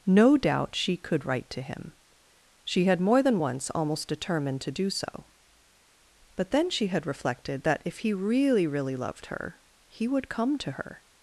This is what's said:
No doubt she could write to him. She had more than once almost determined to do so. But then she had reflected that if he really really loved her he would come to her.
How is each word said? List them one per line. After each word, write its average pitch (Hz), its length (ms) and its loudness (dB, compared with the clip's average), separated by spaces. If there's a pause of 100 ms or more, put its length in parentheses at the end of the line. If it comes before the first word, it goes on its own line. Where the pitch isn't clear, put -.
No 214 300 8
doubt 143 400 0
she 180 220 -2
could 143 280 -2
write 131 260 -4
to 127 100 -8
him. - 320 -12 (680)
She 180 220 0
had 185 160 4
more 220 200 4
than 254 180 4
once 135 340 -2
almost 156 380 -2
determined 143 540 -4
to - 80 -6
do 190 180 -2
so. - 360 -8 (1080)
But 185 160 -4
then 320 180 2
she 233 180 -2
had 175 200 -2
reflected 139 560 -4
that 156 220 2
if - 140 -6
he 214 140 -2
really 226 520 2
really 139 300 -2
loved - 300 -8
her - 360 -10 (280)
he - 180 -4
would 269 220 -2
come 262 300 -2
to - 140 -6
her. - 300 -12 (200)